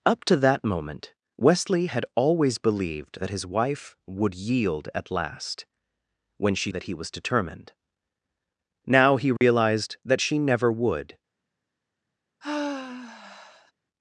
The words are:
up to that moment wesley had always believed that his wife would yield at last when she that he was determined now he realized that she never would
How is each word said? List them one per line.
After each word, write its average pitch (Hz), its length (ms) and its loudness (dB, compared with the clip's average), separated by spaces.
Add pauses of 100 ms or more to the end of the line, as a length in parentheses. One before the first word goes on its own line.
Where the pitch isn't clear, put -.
up - 220 2
to 196 120 4
that 135 260 4
moment 78 500 -4 (240)
wesley 175 480 2
had 123 220 -4 (100)
always 143 420 2
believed 90 600 -2
that 92 100 -4
his 92 160 -6
wife 117 500 -4 (100)
would 95 280 -2
yield 95 600 -2
at 92 180 -6
last - 540 -8 (720)
when 101 160 0
she 98 180 -4
that 92 160 -8
he 95 100 -8
was 80 160 -10
determined - 640 -6 (1120)
now 131 320 6
he 135 140 0
realized 113 760 2
that 127 160 0
she 151 180 0
never 123 320 2
would 107 460 -2 (2750)